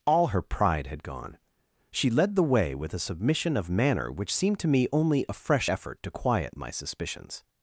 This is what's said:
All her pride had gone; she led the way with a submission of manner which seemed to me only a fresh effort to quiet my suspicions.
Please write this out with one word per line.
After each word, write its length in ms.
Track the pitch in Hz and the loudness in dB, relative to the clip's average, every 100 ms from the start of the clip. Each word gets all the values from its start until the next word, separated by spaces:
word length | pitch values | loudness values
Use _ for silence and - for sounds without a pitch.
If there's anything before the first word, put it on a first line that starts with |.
| - | 4
All 200 | 165 165 | 4 4
her 140 | 98 | 0
pride 460 | - - 101 78 67 | -2 0 2 2 -4
had 160 | 76 | -8
gone; 340 | - 65 - - _ _ _ _ _ | -8 -10 -12 -16 _ _ _ _ _
she 180 | - 143 | 0 2
led 260 | 120 202 | 4 2
the 80 | 196 | 2
way 300 | 160 123 78 | 4 4 2
with 200 | 67 78 | -2 -6
a 60 | 87 | -6
submission 560 | - 85 117 160 170 | -6 -2 0 0 0
of 140 | 127 85 | -2 0
manner 420 | 90 139 95 60 | 2 2 2 -2
which 220 | 76 101 | -4 -4
seemed 260 | - 190 202 | 0 0 0
to 80 | 160 | 2
me 200 | 135 127 | 2 4
only 320 | 151 160 143 - | 2 2 2 -2
a 40 | |
fresh 400 | - - 139 - | -8 0 2 2
effort 340 | 92 - - | -2 -4 -10
to 80 | 92 | -10
quiet 460 | - 127 110 67 - | -4 0 0 -2 -8
my 140 | 62 | -10
suspicions. 760 | - 69 - 82 - - - _ _ | -10 -10 -8 -8 -8 -14 -18 _ _